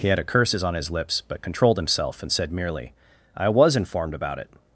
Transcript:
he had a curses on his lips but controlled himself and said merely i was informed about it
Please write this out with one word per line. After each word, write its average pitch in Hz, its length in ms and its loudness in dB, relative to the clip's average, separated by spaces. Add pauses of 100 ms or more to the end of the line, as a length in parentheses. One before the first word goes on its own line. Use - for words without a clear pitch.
he 101 60 0
had 95 100 4
a 85 60 -2
curses 113 400 0
on 87 100 -2
his 80 160 -6
lips 82 380 -4
but - 160 -10
controlled 107 340 2
himself 78 460 -4
and 90 80 -8
said 80 200 -2
merely 82 440 -6 (420)
i 98 120 0
was 139 260 6
informed 85 400 -2
about 71 240 -6
it - 100 -12 (260)